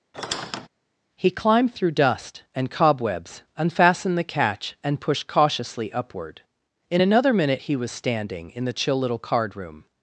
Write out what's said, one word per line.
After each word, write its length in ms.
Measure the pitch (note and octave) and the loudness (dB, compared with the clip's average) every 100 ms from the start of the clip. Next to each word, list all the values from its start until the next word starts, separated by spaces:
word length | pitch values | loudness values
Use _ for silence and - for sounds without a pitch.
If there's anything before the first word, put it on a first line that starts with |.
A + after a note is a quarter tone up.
| _ - - - - - - _ _ _ _ | _ -14 -8 -8 -8 -12 -14 _ _ _ _
He 160 | _ F#3 | _ 0
climbed 440 | - A3 A3 B3 | 2 2 4 2
through 260 | - F3 D#3 | 0 -2 2
dust 420 | C3+ A2+ - - _ | 2 2 -6 -20 _
and 160 | - C3 | -6 -6
cobwebs, 720 | - D#3+ C3+ A2+ F2 F2 - _ - | 2 4 4 -2 -4 -8 -20 _ -4
unfastened 580 | E3 - F3 F3+ G3 F3 | -2 4 4 4 -2 -2
the 80 | |
catch, 540 | E3+ D3+ A2+ G2+ - - | -2 0 0 -2 -12 -8
and 160 | C#3+ C#3+ | -4 -4
pushed 300 | - C#3+ - | -2 -4 0
cautiously 640 | E3 D3 - A#2 - A2 | 2 2 0 -8 -8 -6
upward. 480 | A#2+ A#2 F#2+ D#2+ - _ _ _ _ _ | -6 -8 -10 -12 -14 _ _ _ _ _
In 120 | F3 | 2
another 340 | F#3+ G#3+ C4+ | 4 6 4
minute 280 | G#3+ D3 C3 | 2 2 0
he 160 | - C#3 | -2 -4
was 140 | A#2+ | -4
standing 600 | - B2+ A2+ G#2 F2+ E2+ | -4 -4 -4 -4 -8 -10
in 140 | B2 | -6
the 120 | B2+ A#2 | -6 -4
chill 220 | - C3+ | -2 0
little 200 | B2+ A#2 | -2 -4
card 380 | - B2 A2 G2 | -2 -2 -2 -6
room. 300 | F2 D2+ _ _ | -12 -14 _ _